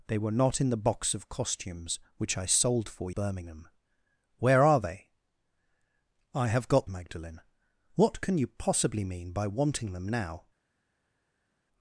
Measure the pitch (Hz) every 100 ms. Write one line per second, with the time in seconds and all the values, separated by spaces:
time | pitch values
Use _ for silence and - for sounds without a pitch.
0 | - 107 107 110 131 - 135 113 110 101
1 | - 104 - - 120 - 98 85 82 -
2 | - _ 107 - 92 - 127 123 104 -
3 | 92 90 101 95 85 78 82 _ _ _
4 | _ _ _ _ 120 131 147 143 92 95
5 | _ _ _ _ _ _ _ _ _ _
6 | _ _ _ 147 120 120 - 135 - 92
7 | 87 85 80 80 _ _ _ _ _ -
8 | 226 - - 180 120 - - 180 143 110
9 | 95 90 87 92 104 104 147 - 110 90
10 | 92 117 87 80 _ _ _ _ _ _
11 | _ _ _ _ _ _ _ _